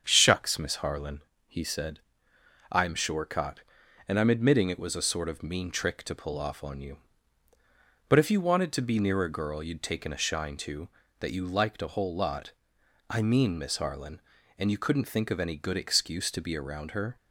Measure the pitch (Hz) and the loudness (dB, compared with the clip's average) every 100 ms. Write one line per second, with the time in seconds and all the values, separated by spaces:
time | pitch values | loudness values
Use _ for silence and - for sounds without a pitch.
0 | - - - 107 - - 76 - 73 73 | 4 6 8 6 4 -4 -4 -4 -2 -4
1 | 73 71 _ _ _ - - - 80 - | -6 -10 _ _ _ -6 -4 -4 -6 -10
2 | _ _ _ _ _ _ _ 90 87 - | _ _ _ _ _ _ _ 0 0 -2
3 | - 78 78 - 73 - _ _ _ - | -2 -2 -2 -2 -4 -8 _ _ _ -16
4 | - 98 113 117 120 131 92 90 87 87 | -2 4 4 6 6 6 4 -2 -4 -2
5 | - 87 82 78 78 90 90 - 90 - | -2 0 -4 -6 -6 -4 -4 -2 -2 -4
6 | - - 78 73 71 73 71 69 69 65 | -10 -8 -6 -4 -6 -6 -10 -10 -12 -14
7 | _ _ _ _ _ _ _ _ _ _ | _ _ _ _ _ _ _ _ _ _
8 | _ 139 151 208 175 180 185 - 120 113 | _ 6 6 2 4 2 2 -2 0 2
9 | 98 95 87 80 76 76 80 82 - 82 | 2 2 0 -2 -4 -4 -6 -8 -4 -4
10 | - 71 - 80 78 69 - 73 80 _ | -4 -4 -2 -2 -4 -8 -8 -8 -10 _
11 | _ _ 69 85 90 95 107 - 82 - | _ _ -6 -4 0 2 2 0 -6 -2
12 | 95 87 90 71 - _ _ _ _ _ | -4 0 -2 -2 -10 _ _ _ _ _
13 | _ 113 107 127 120 82 69 - 71 69 | _ 0 4 4 4 0 -4 -2 -4 -4
14 | 69 78 _ _ _ - 101 104 - 143 | -12 -14 _ _ _ -2 0 0 2 2
15 | - 110 107 90 85 78 92 92 - - | 2 -2 -2 -2 -2 -2 -2 -4 0 0
16 | - 85 - - 85 78 69 76 76 104 | 0 -4 -4 -4 -4 -4 -4 -8 -6 -4
17 | 107 - _ | -4 -8 _